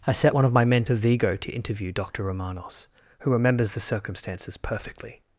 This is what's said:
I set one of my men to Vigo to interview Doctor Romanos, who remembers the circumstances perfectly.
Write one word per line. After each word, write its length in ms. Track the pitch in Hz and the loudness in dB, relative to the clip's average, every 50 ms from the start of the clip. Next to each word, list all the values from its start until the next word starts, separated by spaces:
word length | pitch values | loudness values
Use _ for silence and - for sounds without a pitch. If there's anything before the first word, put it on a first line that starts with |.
| - | 0
I 60 | 147 123 | 0 2
set 220 | - - 147 | 4 4 4
one 140 | 143 139 131 | 6 6 4
of 80 | 127 120 | 6 6
my 100 | 123 117 | 6 6
men 220 | 120 123 120 113 | 6 4 2 4
to 120 | - 123 | 2 0
Vigo 420 | 107 107 117 123 120 - 98 90 | 2 4 2 4 4 2 0 0
to 140 | - - - | -2 -6 -8
interview 420 | - 123 113 - 107 107 98 92 90 | -8 -8 -6 -6 -6 -6 -6 -6 -4
Doctor 300 | - 95 - - - 101 | -6 -6 -6 -6 -6 -4
Romanos, 680 | 95 92 92 92 92 92 90 - - - - - _ _ _ _ _ _ _ | -4 -4 -4 -6 -6 -8 -10 -12 -12 -14 -14 -16 _ _ _ _ _ _ _
who 100 | - 139 | 0 2
remembers 420 | 127 117 120 127 127 120 117 104 - | 2 4 4 4 4 4 2 0 0
the 80 | 110 | -4
circumstances 760 | - - 120 101 - - 95 - - - 92 87 - - - | -4 -2 -4 -4 -4 -6 -10 -8 -8 -8 -10 -8 -10 -12 -12
perfectly. 640 | - - - 113 104 - - - - - - - _ _ _ _ | -10 -6 -6 -6 -6 -6 -12 -14 -14 -16 -16 -16 _ _ _ _